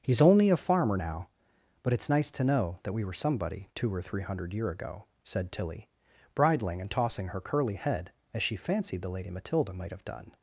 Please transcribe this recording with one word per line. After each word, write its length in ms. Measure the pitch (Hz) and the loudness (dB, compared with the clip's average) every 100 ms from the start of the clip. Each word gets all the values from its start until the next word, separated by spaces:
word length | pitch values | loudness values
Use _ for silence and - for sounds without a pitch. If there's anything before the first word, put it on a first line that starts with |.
He's 200 | - 120 | 2 8
only 280 | 156 208 208 | 8 8 6
a 80 | 175 | 4
farmer 400 | - 180 127 | 4 2 4
now, 320 | 98 87 80 90 _ _ _ _ _ | 2 -2 -6 -8 _ _ _ _ _
but 100 | 127 | -2
it's 160 | 120 - | 0 2
nice 220 | 147 147 | 2 0
to 140 | - | 0
know 340 | 131 139 87 90 | 2 2 0 -4
that 100 | - | -6
we 100 | 110 | -4
were 100 | 98 | -4
somebody 560 | - 151 131 82 98 98 | -2 0 0 -2 -6 -12
two 180 | - 117 | -4 -2
or 80 | 92 | -2
three 220 | - 98 | -4 -6
hundred 300 | 87 95 87 | -4 -6 -4
year 160 | 104 110 | -4 -4
ago," 360 | 82 - - - _ | -4 -10 -10 -18 _
said 280 | - 101 90 | -6 -4 -4
Tilly, 380 | - 85 78 - _ _ _ _ | -4 -6 -8 -16 _ _ _ _
bridling 460 | - 151 156 98 90 | 2 4 4 0 -4
and 80 | 98 | -2
tossing 400 | - 117 - 90 | 0 0 0 -4
her 120 | 113 | -6
curly 340 | - 147 123 | -2 -2 0
head 360 | 95 147 98 87 _ _ | -2 -2 -4 -6 _ _
as 100 | 110 | -6
she 120 | - | -4
fancied 460 | 107 - 208 208 90 | -4 -4 -4 -2 -6
the 80 | 92 | -4
Lady 220 | 92 92 | -6 -6
Matilda 420 | 92 - 165 101 | -10 -2 0 0
might 180 | 90 85 | -4 -8
have 140 | - | -10
done. 260 | - 55 - _ | -10 -12 -14 _